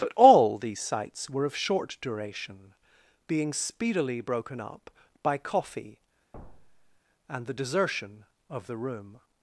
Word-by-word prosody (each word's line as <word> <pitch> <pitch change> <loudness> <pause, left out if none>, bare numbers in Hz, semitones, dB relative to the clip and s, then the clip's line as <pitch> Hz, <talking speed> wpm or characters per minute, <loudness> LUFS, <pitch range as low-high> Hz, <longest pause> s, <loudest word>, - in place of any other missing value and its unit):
But 470 -2 -3
all 255 - +10
these 110 -5 -7
sights 105 +8 -5
were 135 +1 -2
of 145 - -5
short 195 -2 -2
duration, 105 -4 -9 0.5
being 155 -2 -2
speedily 150 - -2
broken 120 +1 -6
up 105 - -13 0.3
by - - 0
coffee, - - -5 1.3
and 125 -1 -8
the 135 - -7
desertion 130 - -3 0.2
of - - -11
the 120 - -9
room. 115 -3 -9
125 Hz, 125 wpm, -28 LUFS, 105-150 Hz, 1.3 s, all